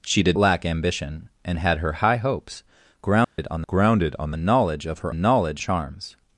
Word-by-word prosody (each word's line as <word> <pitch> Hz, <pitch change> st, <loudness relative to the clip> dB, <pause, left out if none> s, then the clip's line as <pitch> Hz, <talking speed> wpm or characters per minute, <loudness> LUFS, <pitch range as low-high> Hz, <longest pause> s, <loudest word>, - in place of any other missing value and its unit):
She -, -, +2 dB
did 90 Hz, -, +3 dB
lack 95 Hz, -5 st, +3 dB
ambition, 80 Hz, -2 st, -4 dB
and 90 Hz, -2 st, -4 dB
had 85 Hz, 0 st, +2 dB
her 80 Hz, -2 st, -3 dB
high 105 Hz, +7 st, +3 dB
hopes, 130 Hz, +3 st, -5 dB, 0.4 s
grounded -, -, +1 dB
on 80 Hz, 0 st, -6 dB
grounded 100 Hz, -3 st, +3 dB
on 75 Hz, 0 st, -6 dB
the 80 Hz, -, -6 dB
knowledge 85 Hz, -, +1 dB
of 80 Hz, -1 st, -7 dB
her 85 Hz, -, -5 dB
knowledge 85 Hz, -, +1 dB
charms. -, -, -5 dB
85 Hz, 180 wpm, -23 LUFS, 80-100 Hz, 0.4 s, did